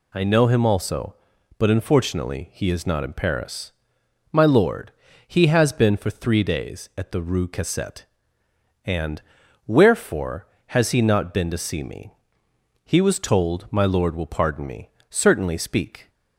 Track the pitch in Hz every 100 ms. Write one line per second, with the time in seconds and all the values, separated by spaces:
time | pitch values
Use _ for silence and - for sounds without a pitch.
0 | _ 98 98 110 120 123 117 95 - 73
1 | 53 _ _ _ _ _ 107 110 - 147
2 | - 90 62 69 78 - 98 87 - 76
3 | 67 - 92 65 - - - _ _ _
4 | _ _ _ 156 156 127 82 50 - _
5 | _ _ _ 175 160 165 147 - 110 104
6 | - - 123 110 95 78 60 - - -
7 | 90 95 85 92 90 - 87 - 53 -
8 | _ _ _ _ _ _ _ _ - 87
9 | 78 76 _ _ _ _ - 117 214 226
10 | - 76 65 65 _ _ _ 127 113 131
11 | 110 104 85 98 85 82 - 80 65 50
12 | - _ _ _ _ _ _ _ _ 165
13 | 196 190 - 98 85 87 - 104 98 92
14 | 87 80 80 - 80 71 71 55 - _
15 | _ - 208 110 92 82 - 110 - -
16 | _ _ _